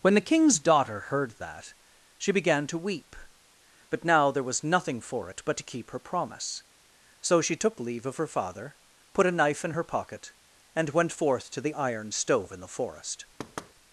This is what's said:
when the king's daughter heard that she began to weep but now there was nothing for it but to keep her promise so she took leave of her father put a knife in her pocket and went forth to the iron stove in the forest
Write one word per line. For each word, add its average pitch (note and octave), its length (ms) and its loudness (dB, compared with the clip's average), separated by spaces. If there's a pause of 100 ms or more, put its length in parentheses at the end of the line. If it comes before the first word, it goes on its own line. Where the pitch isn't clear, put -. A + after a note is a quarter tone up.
when F#3+ 140 6
the G3+ 120 4
king's D#4 300 6
daughter C3+ 420 2
heard C3+ 380 -4
that D#2+ 380 -14 (420)
she - 140 -2
began D#3 360 2
to E3 100 -6
weep E3+ 380 -6 (760)
but - 120 -6
now D3+ 280 6
there C3 160 -2
was B2+ 160 -4
nothing D#3 360 0
for G#2 300 -8
it - 160 -14
but D3+ 120 -2
to - 60 -10
keep - 280 -12
her B2+ 80 -8
promise - 640 -6 (580)
so E3+ 180 4
she D#3 160 0
took - 240 -2
leave A#2+ 280 -6
of C3 100 -6
her D#3 100 -2
father G2+ 500 -6 (360)
put F#3 140 4
a F3+ 40 4
knife D3+ 320 2
in E3+ 80 -4
her E3 140 -4
pocket - 480 -6 (420)
and D#3+ 180 0
went E3 200 2
forth C3+ 400 0
to C3 100 -8
the D3+ 120 -2
iron A2+ 380 -4
stove G#2 420 0
in F2+ 80 -14
the F#2 60 -14
forest - 580 -8 (680)